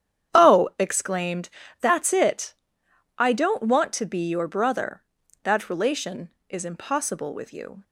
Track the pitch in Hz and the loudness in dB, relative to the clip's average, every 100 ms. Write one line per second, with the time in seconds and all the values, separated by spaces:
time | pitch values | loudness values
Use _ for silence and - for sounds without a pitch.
0 | _ _ _ 339 339 185 - - 190 - | _ _ _ 6 8 8 4 -2 -2 -2
1 | - 185 175 175 175 - - _ 247 349 | -4 -4 -4 -6 -8 -18 -20 _ 0 2
2 | - 370 311 - - _ _ _ _ _ | 2 2 2 0 -14 _ _ _ _ _
3 | _ - 247 233 339 440 226 262 320 - | _ -2 0 2 0 0 2 2 0 -4
4 | 214 180 170 170 170 196 240 240 - - | -6 -4 -4 -4 -4 -2 -2 -2 -6 -10
5 | _ _ _ _ 185 208 - 175 233 294 | _ _ _ _ -2 -2 -2 -2 -2 -2
6 | 175 175 175 _ _ 185 175 170 - 285 | -8 -10 -14 _ _ -10 -8 -12 -4 -4
7 | 285 165 147 - - - - - _ | -4 -6 -8 -8 -12 -12 -14 -16 _